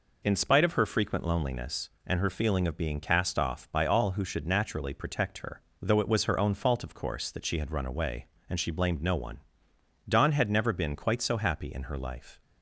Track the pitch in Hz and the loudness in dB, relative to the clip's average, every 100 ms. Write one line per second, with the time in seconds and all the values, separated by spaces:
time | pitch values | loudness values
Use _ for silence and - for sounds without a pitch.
0 | _ _ 107 98 - 139 165 156 110 - | _ _ 0 0 4 4 4 2 0 0
1 | 104 - 85 82 71 62 62 - - _ | 0 -2 0 0 0 -4 -6 -8 -10 _
2 | - 90 98 - 113 95 90 80 80 73 | -2 0 0 0 2 2 0 0 -2 -2
3 | - 87 90 - 67 60 - 78 78 107 | 2 2 2 -2 -2 -4 -4 0 4 4
4 | 104 95 95 80 76 98 - 80 69 69 | 2 0 -4 -4 0 0 0 -4 -6 -6
5 | 76 - 95 - - - _ _ 95 107 | -8 -2 -4 -4 -12 -12 _ _ 2 2
6 | 101 107 - 95 104 98 127 120 - - | 4 2 2 2 2 2 0 0 -4 -6
7 | 64 55 - - - 82 71 73 64 69 | -6 -6 -8 -6 -4 -2 -2 -2 -2 -2
8 | 76 58 - _ _ 90 - 80 90 78 | -2 -4 -10 _ _ -4 -2 0 0 2
9 | 85 82 58 57 _ _ _ _ _ _ | 0 0 -2 -12 _ _ _ _ _ _
10 | - 107 143 147 107 104 117 90 78 71 | 0 4 4 2 2 2 2 0 -2 0
11 | - 120 - 117 101 80 67 67 65 71 | 0 0 -2 0 0 -2 -6 -8 -6 -6
12 | 65 62 - - _ _ | -6 -8 -14 -20 _ _